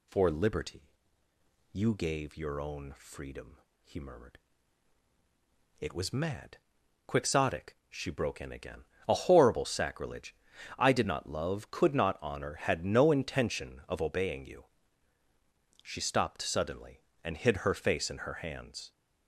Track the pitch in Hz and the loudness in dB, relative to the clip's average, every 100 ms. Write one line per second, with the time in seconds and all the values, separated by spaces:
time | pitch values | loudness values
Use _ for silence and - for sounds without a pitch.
0 | _ 101 90 78 107 90 - - _ _ | _ 2 4 4 0 0 -6 -14 _ _
1 | _ _ _ _ _ _ _ 92 113 101 | _ _ _ _ _ _ _ 0 0 0
2 | 82 78 76 - 76 71 73 73 71 73 | -2 -2 -6 -8 -6 -4 -6 -8 -10 -16
3 | - - 69 67 - - _ _ _ 85 | -16 -12 -10 -12 -14 -20 _ _ _ -12
4 | 67 62 58 - _ _ _ _ _ _ | -10 -14 -18 -20 _ _ _ _ _ _
5 | _ _ _ _ _ _ _ _ - 85 | _ _ _ _ _ _ _ _ -8 -6
6 | 85 123 160 95 - - _ _ _ _ | -4 -4 -4 -6 -14 -20 _ _ _ _
7 | - 131 - 139 135 76 - _ _ - | -2 -2 2 2 2 -2 -10 _ _ -8
8 | - 78 76 - 69 60 62 58 - _ | -8 -2 -4 -4 -12 -12 -14 -16 -20 _
9 | - 107 - 180 123 73 69 - 78 - | 0 0 8 10 10 6 -4 -2 -4 -4
10 | 64 62 - _ _ - - - 131 123 | -10 -10 -14 _ _ -18 -16 2 4 4
11 | 98 73 - 78 85 101 - - 175 135 | 2 0 -4 -4 -2 -4 -6 2 4 4
12 | 98 - 76 71 71 78 - 87 92 113 | 2 0 -8 -6 -8 -6 -2 0 4 6
13 | 156 143 - - 113 - 67 65 - 87 | 6 6 2 0 0 -2 -8 -14 -8 -2
14 | 80 90 92 69 65 64 - _ _ _ | -2 0 -2 -4 -12 -18 -20 _ _ _
15 | _ _ _ _ _ _ _ _ - - | _ _ _ _ _ _ _ _ -12 -6
16 | - 117 85 - - 101 82 62 60 - | 0 0 0 -4 -2 0 -2 -4 -14 -20
17 | _ _ 85 80 123 98 101 87 - 78 | _ _ -8 2 2 2 0 0 0 0
18 | - 71 73 - 82 67 60 - - _ | -2 -8 -8 -8 -10 -10 -12 -16 -18 _
19 | _ _ | _ _